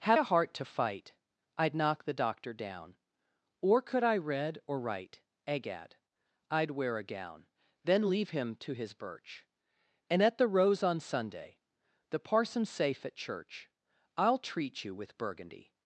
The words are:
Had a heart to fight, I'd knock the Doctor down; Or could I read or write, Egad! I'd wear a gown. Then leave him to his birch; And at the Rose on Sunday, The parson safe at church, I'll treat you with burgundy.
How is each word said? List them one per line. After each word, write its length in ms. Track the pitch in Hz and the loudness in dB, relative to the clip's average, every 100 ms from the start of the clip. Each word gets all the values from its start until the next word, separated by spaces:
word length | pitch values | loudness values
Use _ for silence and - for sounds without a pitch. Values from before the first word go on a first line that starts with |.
Had 160 | 208 | 6
a 100 | 240 | 4
heart 340 | 269 175 165 | 6 4 2
to 100 | - | -4
fight, 520 | 135 - 117 98 - _ _ _ _ - | -6 0 0 -2 -12 _ _ _ _ 0
I'd 160 | 160 | 0
knock 300 | 156 151 151 | 2 2 0
the 100 | - | -4
Doctor 400 | 139 120 110 123 | 0 0 -2 -10
down; 420 | 113 104 92 85 92 _ _ _ _ _ _ | -8 -8 -8 -14 -20 _ _ _ _ _ _
Or 220 | 185 233 | 4 4
could 220 | - 254 | 4 0
I 120 | 233 214 | 2 0
read 440 | 151 139 151 160 - | 0 -2 -2 -6 -6
or 100 | 139 | -4
write, 440 | 120 98 92 - _ _ | -2 -4 -8 -18 _ _
Egad! 520 | - 147 117 87 82 - _ _ _ _ _ | -6 -4 -4 -10 -14 -20 _ _ _ _ _
I'd 180 | 156 160 | 0 0
wear 280 | 139 127 110 | 0 0 -2
a 60 | |
gown. 420 | 101 98 90 78 - _ _ _ | -4 -10 -10 -14 -20 _ _ _
Then 260 | 156 196 208 | 2 2 4
leave 220 | 196 202 | 0 0
him 240 | 160 120 110 | -2 -2 -6
to 140 | - | -8
his 200 | 123 110 | -6 -8
birch; 500 | - 101 82 - - _ _ _ _ _ _ _ | -8 -12 -12 -16 -20 _ _ _ _ _ _ _
And 140 | 180 | 4
at 160 | 214 233 | 4 4
the 80 | 240 | 4
Rose 380 | 190 190 196 | 6 6 4
on 160 | 185 165 | 2 0
Sunday, 580 | - 135 110 90 73 _ _ _ _ _ _ | -2 -4 -4 -10 -16 _ _ _ _ _ _
The 100 | 156 | -8
parson 440 | - 214 233 240 | 0 0 2 -2
safe 400 | 220 - 147 131 | -2 0 0 0
at 120 | 135 - | -8 -10
church, 520 | - 92 - - - _ _ _ _ - | -8 -8 -10 -18 -20 _ _ _ _ 0
I'll 220 | 202 254 | 2 2
treat 460 | - 180 139 - | -2 -4 -4 -6
you 100 | 104 | -10
with 240 | 95 104 - | -8 -10 -6
burgundy. 540 | 110 90 85 - - _ | -6 -6 -14 -16 -20 _